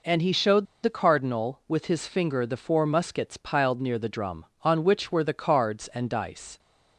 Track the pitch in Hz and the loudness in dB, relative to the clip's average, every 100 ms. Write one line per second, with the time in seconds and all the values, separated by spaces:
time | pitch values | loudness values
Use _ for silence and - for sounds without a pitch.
0 | 165 170 180 175 208 202 202 _ 233 - | 0 0 2 2 4 4 2 _ -4 2
1 | 180 151 131 117 113 143 - 160 - 165 | 4 4 2 -2 -4 -8 -4 -4 -2 -4
2 | - 190 170 135 117 127 - 160 151 156 | -2 -2 0 -2 -2 -6 0 2 2 0
3 | 175 - - - - 147 135 123 131 117 | 0 -6 -8 -10 -2 0 2 0 -2 -2
4 | 110 110 98 82 - _ 156 160 165 202 | -4 -4 -6 -6 -14 _ 0 2 2 0
5 | - 175 156 - - 147 110 107 - 123 | 0 -2 -2 -4 2 2 2 -4 -8 -6
6 | 123 117 87 - - - _ _ _ | -4 -4 -6 -12 -20 -20 _ _ _